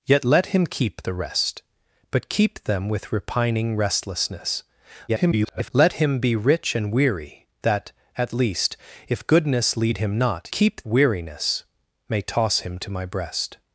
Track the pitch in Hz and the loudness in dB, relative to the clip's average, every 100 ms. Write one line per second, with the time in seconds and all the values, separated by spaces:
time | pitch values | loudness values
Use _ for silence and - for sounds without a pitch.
0 | - 139 123 156 - 185 175 - 117 - | 4 4 6 2 4 0 0 0 -2 -2
1 | - 90 76 - - - _ _ _ _ | -8 -6 -4 -4 -4 -8 _ _ _ _
2 | _ 127 - - 208 - - 98 101 107 | _ -4 -2 2 2 0 -2 -2 0 -4
3 | - 104 - 120 120 113 113 107 101 - | -2 -4 -2 0 0 0 0 0 0 -2
4 | - 90 - 87 - - - _ _ - | -4 -6 -6 -6 -6 -8 -10 _ _ -20
5 | - 110 175 110 107 - - 127 175 - | -4 0 2 2 0 -2 -2 4 4 4
6 | 151 131 120 113 113 165 - 117 104 113 | 0 2 0 2 2 2 0 -2 0 2
7 | 143 90 73 - _ _ 117 104 - _ | 0 -2 -8 -18 _ _ 0 0 -4 _
8 | _ - 120 120 120 87 - - - - | _ -6 -4 0 0 0 -4 -6 -18 -20
9 | - 120 - 160 151 123 - 113 113 113 | -6 -4 4 4 4 0 0 0 0 0
10 | 107 104 123 85 - - 214 - 110 120 | 0 0 0 -2 -6 0 0 0 0 2
11 | 139 95 82 73 - - _ _ _ _ | 4 0 -6 -6 -6 -6 _ _ _ _
12 | _ 110 - - 110 - 92 90 - 95 | _ -4 -2 -2 0 -2 -4 -8 -6 -6
13 | 92 95 82 - - - _ | -6 -6 -6 -8 -10 -12 _